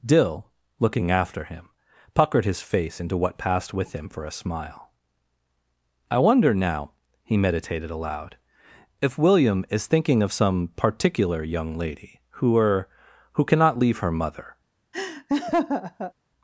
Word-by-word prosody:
Dill, 155 Hz, +6 st, +3 dB, 0.3 s
looking 85 Hz, -, +1 dB
after 90 Hz, -1 st, 0 dB
him, -, -, -15 dB, 0.5 s
puckered -, -, +4 dB
his -, -, -2 dB
face 80 Hz, +1 st, -3 dB
into 90 Hz, +1 st, -4 dB
what 90 Hz, 0 st, -1 dB
passed 90 Hz, 0 st, -2 dB
with -, -, -4 dB
him -, -, -9 dB
for 80 Hz, -, -11 dB
a 75 Hz, -, -9 dB
smile. 80 Hz, -4 st, -9 dB, 1.2 s
"I -, -, +2 dB
wonder -, -, +6 dB
now," 85 Hz, -6 st, -2 dB, 0.3 s
he 110 Hz, -, 0 dB
meditated 85 Hz, -4 st, -1 dB
aloud, 80 Hz, -1 st, -8 dB, 0.6 s
"if 140 Hz, 0 st, -1 dB
William 145 Hz, -, +5 dB
is 105 Hz, 0 st, -2 dB
thinking 155 Hz, -8 st, +3 dB
of 100 Hz, -, -1 dB
some 95 Hz, -5 st, +1 dB
particular 105 Hz, -, +1 dB
young 80 Hz, 0 st, -5 dB
lady 80 Hz, -4 st, -8 dB
who 120 Hz, -3 st, +1 dB
er 100 Hz, -4 st, +3 dB, 0.4 s
who 150 Hz, -, +2 dB
'cannot 160 Hz, -4 st, +4 dB
leave 120 Hz, -2 st, +2 dB
her 90 Hz, -4 st, -1 dB
mother'." 80 Hz, -2 st, -5 dB
95 Hz, 135 wpm, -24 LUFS, 80-115 Hz, 1.2 s, wonder